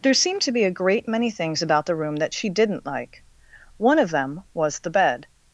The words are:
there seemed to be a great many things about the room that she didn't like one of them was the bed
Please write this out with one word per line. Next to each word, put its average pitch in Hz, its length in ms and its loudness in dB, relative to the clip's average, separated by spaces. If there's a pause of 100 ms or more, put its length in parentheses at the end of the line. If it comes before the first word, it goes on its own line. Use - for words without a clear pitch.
there 269 140 4
seemed 370 280 0
to 277 80 -2
be 233 120 2
a 185 80 2
great 190 360 0
many 233 220 -2
things 160 320 -4
about 156 240 2
the 175 100 -2
room 151 200 -4
that 151 180 -2
she - 160 -4
didn't 202 380 0
like 127 360 -10 (520)
one 262 220 4
of 202 140 2
them 147 320 -2 (100)
was 151 260 -2
the 175 100 -8
bed 156 360 0 (280)